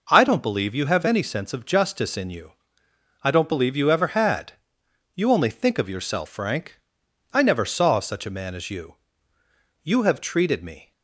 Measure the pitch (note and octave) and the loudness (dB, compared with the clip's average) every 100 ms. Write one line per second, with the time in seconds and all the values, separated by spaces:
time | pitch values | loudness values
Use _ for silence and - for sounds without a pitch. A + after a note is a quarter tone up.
0 | - D#3 C4 F3 A#2 G2+ G2+ B2 C#3+ F3+ | 6 6 6 2 0 -2 -2 -2 0 0
1 | G#3 A#3 - G#2+ G2 B2+ - F#3+ F#3+ - | 2 0 -2 -6 -6 -8 0 0 0 -2
2 | A2 - F#2 F2 E2 _ _ _ _ _ | -4 -4 -8 -10 -16 _ _ _ _ _
3 | _ _ C#3 D#3+ D#3+ D3+ B2+ C3+ C#3+ D#3+ | _ _ 2 2 2 0 0 2 2 2
4 | F3 A3 G#3+ F2+ - _ _ _ _ _ | 0 0 0 0 -8 _ _ _ _ _
5 | _ - A3+ A3+ A#2 - B3+ A#3+ F#2+ F#2 | _ -4 2 4 2 0 -2 0 -4 -6
6 | - G2 D#2 - G2+ C#3+ - - _ _ | -6 -6 -8 -6 -4 -4 -6 -20 _ _
7 | _ _ _ C4+ C4 B2 G2+ - F3 A2 | _ _ _ 2 2 2 -2 2 2 2
8 | - G2+ G2+ F#2+ F#2+ F2+ - F#2+ D#2+ _ | -2 -8 -8 -8 -8 -8 -8 -10 -10 _
9 | _ _ _ _ _ _ _ _ D3+ B3 | _ _ _ _ _ _ _ _ -2 0
10 | G3+ C3 - E3+ F3 G#2+ E2+ D2+ _ _ | 2 0 -2 -2 0 -2 -6 -16 _ _